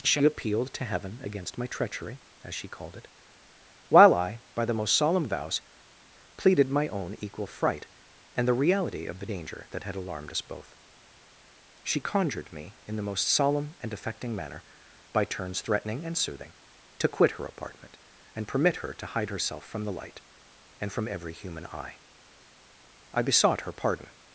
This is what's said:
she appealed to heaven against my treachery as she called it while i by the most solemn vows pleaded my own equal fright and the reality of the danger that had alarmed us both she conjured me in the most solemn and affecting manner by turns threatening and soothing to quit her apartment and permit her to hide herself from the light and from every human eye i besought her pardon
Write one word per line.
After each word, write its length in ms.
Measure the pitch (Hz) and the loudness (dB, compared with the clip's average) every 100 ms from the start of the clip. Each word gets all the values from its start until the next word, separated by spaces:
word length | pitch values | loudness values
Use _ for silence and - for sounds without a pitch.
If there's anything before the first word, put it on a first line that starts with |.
she 220 | - 147 | 2 6
appealed 480 | 143 - 110 104 127 | 4 4 -2 0 -2
to 120 | - | -4
heaven 340 | 117 95 95 120 | -2 -2 -4 -8
against 360 | 104 104 92 - | -8 -6 -8 -8
my 100 | 123 | -8
treachery 540 | - 113 - 90 131 - - | -4 -4 -4 -8 -10 -16 -18
as 120 | - | -10
she 120 | - 98 | -10 -10
called 300 | - 82 92 | -10 -10 -12
it 100 | - - - - - - - - - | -18 -20 -20 -20 -20 -20 -20 -20 8
while 260 | 160 196 | 12 12
i 260 | 98 90 113 - | 10 0 -6 -8
by 100 | - | -2
the 80 | 113 | 0
most 220 | 113 107 | 0 2
solemn 320 | - 151 180 131 | 2 4 2 0
vows 340 | 80 78 - - - - - - - - - | -4 -4 -6 -8 -20 -20 -20 -20 -20 -20 2
pleaded 340 | 190 170 135 | 4 6 4
my 160 | 143 151 | 2 0
own 280 | 101 90 - | -4 -6 -6
equal 260 | 101 - | -8 -6
fright 420 | 101 - 151 82 - - - - - | -8 0 0 0 -10 -20 -20 -20 -8
and 120 | - 123 | 0 2
the 80 | |
reality 500 | 123 147 196 147 82 | 4 2 2 -2 -4
of 140 | 90 92 | -6 -8
the 80 | |
danger 420 | 98 95 80 - - | -6 -6 -8 -12 -10
that 120 | 92 | -8
had 120 | 101 95 | -6 -6
alarmed 360 | 92 78 76 | -6 -8 -6
us 120 | - | -8
both 340 | - 78 - - - - - - - - - - - - | -8 -12 -12 -20 -20 -20 -20 -20 -20 -20 -20 -20 -20 -14
she 200 | - 143 | -4 -4
conjured 500 | - 294 170 - - | 2 2 2 -2 -8
me 260 | 78 82 - - | -12 -12 -14 -6
in 100 | 107 | -4
the 120 | 101 | -2
most 220 | 98 - | -2 0
solemn 460 | - 139 147 147 165 | 2 4 2 -4 -8
and 140 | 110 | -8
affecting 420 | 104 - - 123 107 | -6 -8 -6 -6 -4
manner 280 | 73 76 - - - - - | -6 -10 -14 -20 -20 -20 -2
by 100 | - | 0
turns 380 | 87 - 92 92 | 0 -2 -4 -4
threatening 420 | - 104 107 117 | 0 0 0 -6
and 140 | 165 165 | -4 -2
soothing 340 | - 69 76 - - - - - | -4 -6 -14 -16 -20 -20 -20 -2
to 100 | - | -2
quit 240 | - 139 | 4 4
her 140 | - 69 | 4 -10
apartment 520 | - - - - - - - - 113 | -8 -12 -12 -20 -20 -20 -20 -12 -8
and 120 | 107 | -2
permit 300 | 135 170 - | 4 4 2
her 140 | - | -8
to 120 | - | -8
hide 260 | - 117 104 | -4 -2 -2
herself 340 | 98 - 76 | -4 -4 -6
from 200 | - 107 | -8 -6
the 80 | 104 | -4
light 300 | 90 - - - - - - - - | -6 -8 -16 -20 -20 -20 -20 -20 -8
and 120 | 101 | -4
from 160 | - 113 | -2 -4
every 260 | 95 85 | -4 -6
human 320 | 80 92 82 82 | -8 -10 -8 -8
eye 320 | 78 65 - - - - - - - - - - - - | -8 -10 -14 -20 -20 -20 -20 -20 -20 -20 -20 -20 -20 -4
i 100 | - | 0
besought 380 | 123 - 190 117 | 2 4 4 2
her 120 | - | -4
pardon 380 | - 117 87 - - - | -2 0 0 -6 -20 -20